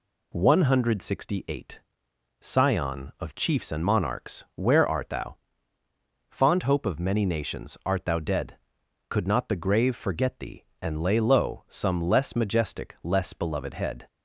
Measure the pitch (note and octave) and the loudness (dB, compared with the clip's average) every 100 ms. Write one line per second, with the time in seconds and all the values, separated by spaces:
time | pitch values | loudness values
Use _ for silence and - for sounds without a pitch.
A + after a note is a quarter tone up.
0 | _ _ _ E2+ G2 E3+ C3+ C3 A#2 G#2+ | _ _ _ 2 4 6 6 4 2 0
1 | - G2 - G2+ - C#2 - - _ _ | -2 -6 -4 -6 -4 -8 -10 -20 _ _
2 | _ _ _ _ - B2+ C#3 G2 C#2 C2+ | _ _ _ _ -2 2 2 2 0 -4
3 | C2+ _ D#2+ - - C#3+ - D#2 F2+ A2 | -10 _ -10 -4 -2 -2 0 -2 2 2
4 | D2 A1 - - - - F#2+ D3+ - D#2 | 0 -4 -10 -14 -14 -4 2 4 2 -2
5 | - B1+ A1 - _ _ _ _ _ _ | -4 -6 -6 -12 _ _ _ _ _ _
6 | _ _ _ - C3+ F3+ B2 C#3+ G#2+ D#2 | _ _ _ 2 2 4 2 0 0 -2
7 | F2+ G#2 G2 D#2 D2 C2 A1+ - F#2 F#2+ | 0 2 0 -2 -4 -8 -10 -8 -2 -2
8 | - E2 D#2+ F#2 C#2+ - _ _ _ _ | 0 -2 0 -2 -4 -12 _ _ _ _
9 | _ A2 F2+ A2 - F#2 F2+ G#2+ B2+ A#2+ | _ -4 0 0 0 -4 2 2 2 -2
10 | G2+ E2+ B2+ _ B1+ G1+ _ _ E2 D#2 | -4 -2 -2 _ -12 -12 _ _ -4 -2
11 | F2 A2+ A2 C3 C2+ A1+ _ - G2 F2+ | 0 2 4 2 2 -6 _ -2 0 0
12 | E2+ A2+ C3+ A#2+ G#2+ A2 A2 - C2 - | 2 2 2 -2 0 0 0 -6 -12 -10
13 | E2+ F#2+ F#2 - E2+ D2 C2 - E2 A#1+ | -2 -2 -2 -4 -4 -2 -6 -6 -6 -6
14 | - _ | -16 _